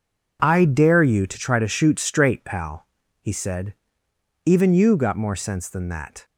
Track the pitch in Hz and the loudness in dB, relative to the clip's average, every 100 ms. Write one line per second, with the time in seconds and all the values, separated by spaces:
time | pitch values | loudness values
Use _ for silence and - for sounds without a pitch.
0 | _ _ _ _ 147 175 175 131 156 170 | _ _ _ _ 0 4 2 4 4 4
1 | 147 107 95 - - 120 107 - 156 - | 4 2 -2 -6 -2 -2 -2 0 0 0
2 | - - 139 104 - 92 80 78 _ _ | -4 0 0 0 -8 -8 -8 -12 _ _
3 | _ _ - 101 98 90 101 - _ _ | _ _ -10 -8 -8 -8 -8 -14 _ _
4 | _ _ _ _ - 180 190 180 220 196 | _ _ _ _ 0 2 4 4 4 2
5 | 113 92 107 98 - 95 - 95 87 82 | 0 -2 -4 -6 -6 -8 -8 -10 -8 -8
6 | 71 - _ | -12 -18 _